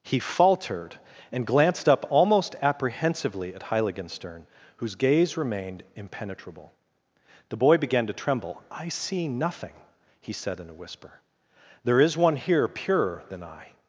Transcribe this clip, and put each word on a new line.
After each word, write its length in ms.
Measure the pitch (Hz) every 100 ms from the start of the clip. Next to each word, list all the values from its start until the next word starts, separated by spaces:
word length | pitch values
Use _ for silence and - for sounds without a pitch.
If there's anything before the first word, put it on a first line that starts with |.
He 160 | - 123
faltered 760 | - - 185 185 - 90 82 - - - -
and 160 | 127 110
glanced 400 | 131 165 175 160
up 180 | 135 -
almost 460 | 143 190 214 - -
apprehensively 920 | 143 139 127 - 160 165 127 95 90
at 100 | 95
Heiligenstern, 840 | - 113 110 90 85 - 90 82 85 _ - _
whose 180 | 113 95
gaze 420 | 131 151 170 -
remained 460 | 135 101 95 92 - -
impenetrable. 760 | 101 - 101 95 - 80 80 _ _ _ _ _ _ _ _
The 80 | 113
boy 200 | 131 160
began 300 | 135 123 110
to 60 |
tremble. 500 | 101 - 127 87 85 _
"I 160 | - 170
see 400 | - - 185 165
nothing," 460 | 123 165 - 90 - _ _ _ _
he 100 | -
said 280 | 104 - 90
in 100 | 82
a 40 |
whisper. 460 | 80 90 - - - _ _ _ _ - _
"There 160 | 120 123
is 160 | 156 160
one 220 | 170 143
here 300 | 180 165 117
purer 560 | - - 190 101 85 -
than 160 | 92
I. 280 | 85 80 - _